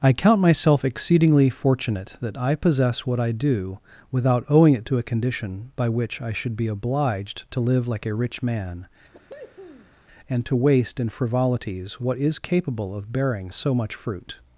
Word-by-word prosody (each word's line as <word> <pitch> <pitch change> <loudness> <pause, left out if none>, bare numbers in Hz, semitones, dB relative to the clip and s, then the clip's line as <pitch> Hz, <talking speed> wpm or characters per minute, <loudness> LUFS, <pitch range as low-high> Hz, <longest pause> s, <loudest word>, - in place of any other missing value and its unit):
I 135 0 +7
count 205 - +5
myself 155 -5 +5
exceedingly 140 +2 +4
fortunate 115 -7 -2
that 115 -3 -6
I 140 +2 0
possess 135 -7 +1
what 125 -2 -1
I 115 -1 0
do 110 -6 -2 0.3
without 125 -2 +2
owing 155 0 +8
it 115 -6 -3
to 135 -1 -1
a 120 - -2
condition 115 -3 -4
by 120 -2 -1
which 120 +2 -3
I 115 - -5
should 110 +1 -5
be 115 - -2
obliged 110 -1 -3
to - - -4
live 125 0 +1
like 115 -2 -5
a 105 - -3
rich 120 +3 -4
man, 95 -8 -5 1.4
and 120 -2 -2
to 130 - 0
waste 130 0 +2
in 115 -3 -2
frivolities 120 -7 -3
what 125 0 -2
is 150 +2 0
capable 120 - -3
of 105 +2 -10
bearing 125 -9 -3
so 135 +9 -2
much 115 -4 -2
fruit. - - -10
125 Hz, 175 wpm, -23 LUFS, 110-135 Hz, 1.4 s, owing